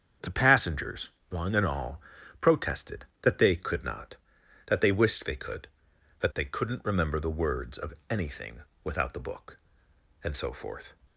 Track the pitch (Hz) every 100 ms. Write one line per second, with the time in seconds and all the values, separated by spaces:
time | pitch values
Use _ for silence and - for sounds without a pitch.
0 | _ _ - - 131 135 - 73 - -
1 | - _ _ 85 87 107 92 69 62 71
2 | - - - - - 78 - 67 - -
3 | - _ 127 - 107 87 - 62 58 53
4 | - - _ _ _ - - 101 104 98
5 | 117 - - - - - - _ _ _
6 | _ _ 82 - 71 - 113 123 110 95
7 | 78 76 80 78 80 65 62 - 78 76
8 | _ 107 80 - 53 58 - _ - -
9 | 65 67 64 - - - _ _ _ _
10 | _ _ 85 73 67 - 53 52 - -
11 | _